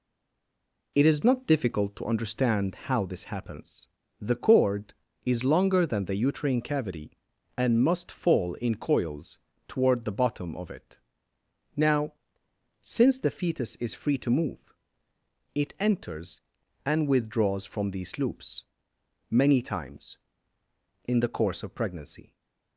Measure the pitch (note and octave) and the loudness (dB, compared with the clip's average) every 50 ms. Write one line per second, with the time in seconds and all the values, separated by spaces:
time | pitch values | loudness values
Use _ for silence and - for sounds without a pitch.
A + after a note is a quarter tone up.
0 | _ _ _ _ _ _ _ _ _ _ _ _ _ _ _ _ _ _ _ C#3+ | _ _ _ _ _ _ _ _ _ _ _ _ _ _ _ _ _ _ _ 4
1 | C#3+ D#3+ D3+ D3 D3 A#3 C4 B3+ - - D#3 D3+ - A#2 - G#2 G#2 G2+ _ - | 4 4 4 4 4 2 2 2 4 2 2 4 4 -2 0 0 -2 -2 _ -8
2 | - - A#2 G#2 A2+ G#2+ - - C3+ A#2+ A2 G#2 G2 F#2+ F2+ - - - C3+ A#2 | -2 -2 -2 -2 -2 -4 -2 0 0 2 2 2 0 -2 -4 -8 -4 -2 0 0
3 | G2 F2 F#2 - - - G#2+ F#2+ - - D#2 - - - - - - _ _ _ | 0 -2 -4 -8 -6 -6 -8 -8 -8 -10 -14 -12 -14 -14 -16 -16 -16 _ _ _
4 | _ _ _ _ G#2+ G#2+ A#2+ - - - A3+ F#3 A#2 G2 G2+ G#2 G#2 - _ _ | _ _ _ _ -2 -2 -2 2 6 6 6 6 6 4 0 -4 -6 -10 _ _
5 | _ _ _ _ _ B2 B2 A2+ A#2+ C3 D3 F3+ F#3+ F#3+ F#3 F#3 F3 D3+ A2+ G2+ | _ _ _ _ _ -2 0 0 2 2 2 2 2 2 2 2 2 0 0 -2
6 | F#2+ F2 G2 G2+ A#2 C#3 C#3+ - - C#3 C3 A#2+ - - D3 C#3+ A#2 G#2 D#2 D2+ | -2 -2 -2 0 0 -2 -2 -2 -2 0 0 0 -2 -2 -6 -4 -4 -4 -6 -8
7 | D#2 - _ _ _ _ _ _ _ _ _ - B2+ B2 A#2 A2+ B2+ D#3 F3 - | -12 -12 _ _ _ _ _ _ _ _ _ 0 2 4 4 4 4 4 2 -2
8 | - - - - - F3 D#3 A2 F2 F2+ D#2+ - - A#2+ A2+ - - - D#3 A#2+ | -4 -14 -18 -2 2 2 4 4 2 -2 -4 -4 -2 -4 -4 -4 0 0 0 2
9 | F2+ D#2+ D2 D2 - - - _ _ _ _ _ _ - - C3 B2+ C3 B2+ A#2+ | 0 -2 -6 -10 -12 -14 -16 _ _ _ _ _ _ -10 -4 0 2 2 2 2
10 | A2+ A2+ G2+ A2+ B2+ A#2+ - - F#2 E2+ - - F2+ E2+ C#2 C2 _ _ - _ | -2 -6 -2 0 0 0 0 -4 -8 -8 -6 -8 -10 -10 -12 -14 _ _ -20 _
11 | _ _ _ _ _ _ _ _ _ _ _ _ _ _ _ C#3+ D3+ D3+ D3+ D3 | _ _ _ _ _ _ _ _ _ _ _ _ _ _ _ 0 2 2 2 2
12 | D3+ D#3 _ _ _ _ _ _ _ _ _ _ _ _ _ _ _ - - - | -2 -4 _ _ _ _ _ _ _ _ _ _ _ _ _ _ _ -6 4 4
13 | A#3 C4+ C4 - - C#3+ - - F3+ E3+ D#3 - B2+ - - - B2 A2 - - | 6 4 4 2 0 -2 -2 0 -4 -4 -2 -2 -4 -6 -4 -4 -4 -6 -6 -4
14 | - D3 C#3+ C3 - B2 A#2+ D3+ E3+ B2 - - _ _ _ _ _ _ _ _ | -2 -2 -2 0 0 0 2 2 0 -2 -4 -8 _ _ _ _ _ _ _ _
15 | _ _ _ _ _ _ _ _ _ _ _ D3 C#3+ - - _ G3 G#3+ G3+ - | _ _ _ _ _ _ _ _ _ _ _ -4 -4 -4 -4 _ 0 0 0 0
16 | - G#2+ E2 D#2 E2+ - - - _ _ _ _ _ _ _ _ _ C#3 D3+ D#3+ | -2 -8 -8 -8 -8 -10 -12 -14 _ _ _ _ _ _ _ _ _ -2 0 0
17 | D#3 C#3 C#3 B2+ A2+ A2 - A#2 G#2+ G2 G2 G2 - - - A2 G2+ G2+ F#2+ F#2+ | 2 2 2 2 2 0 0 0 2 2 0 -2 -6 -6 -4 -2 -2 -2 -2 -4
18 | F2+ - - - C#3 G#2+ - _ - - - - - _ _ _ _ _ _ _ | -6 -6 -4 -2 -2 -4 -4 _ -8 -6 -6 -8 -8 _ _ _ _ _ _ _
19 | _ _ _ _ _ _ G#2+ A#2+ C#3 C#3+ C#3+ B2+ - - G#2+ F2 C#2+ C2 C#2+ - | _ _ _ _ _ _ 2 4 6 6 4 4 2 -2 -6 -6 -6 -8 -14 -16
20 | - - - _ _ _ _ _ _ _ _ _ _ _ _ _ _ _ _ _ | -14 -16 -16 _ _ _ _ _ _ _ _ _ _ _ _ _ _ _ _ _
21 | _ - B2 A#2+ A2+ A#2 - - A2+ G2 F2 - - - _ - A#2+ G2 F2+ E2 | _ 0 0 0 0 0 0 0 0 0 0 -4 -8 -10 _ -4 -4 -4 -4 -8
22 | D2 - - - - _ _ _ _ _ _ _ _ _ _ | -10 -10 -12 -14 -16 _ _ _ _ _ _ _ _ _ _